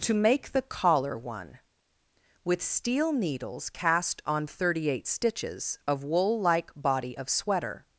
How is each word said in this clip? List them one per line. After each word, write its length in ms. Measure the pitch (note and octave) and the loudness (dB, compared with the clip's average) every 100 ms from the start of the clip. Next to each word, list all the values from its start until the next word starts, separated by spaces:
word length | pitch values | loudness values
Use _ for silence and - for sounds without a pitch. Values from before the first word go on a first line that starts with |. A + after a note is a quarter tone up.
To 140 | - | 2
Make 340 | G#3+ G#3+ C#4 - | 4 4 4 0
the 140 | C4+ | -4
Collar 520 | - - F3+ D3+ C#3 | -4 2 4 4 2
one. 440 | A#2+ B2 A2 E2 - _ _ _ _ _ _ _ _ | -6 -8 -10 -12 -18 _ _ _ _ _ _ _ _
With 160 | F3 F3+ | -2 -2
steel 540 | - - A#3+ C4 D#4+ | 0 -2 0 0 2
needles 560 | C#4+ F3+ C3 A2 B2 - | 2 0 -2 -6 -8 -10
cast 500 | - E3+ E3 - - | 0 2 2 0 -6
on 220 | - D3+ D3+ | -2 -2 -2
thirty 320 | - F3+ D#3+ | -2 0 0
eight 260 | D#3 C3 | 0 -2
stitches 720 | - - A#3 A3 F2 F#2 - - - | -4 -2 -2 0 -6 -6 -8 -6 -2
of 160 | C#3 | -2
wool 380 | C#3 E3+ G3 A3+ | 0 2 2 2
like 300 | F#3 E3+ - | 2 2 0
body 400 | D3 C#3 C3 B2+ B2+ | -4 0 0 -2 -8
of 100 | C3 | -4
sweater. 580 | - - F#3+ A#2+ - _ | -4 0 -2 -2 -8 _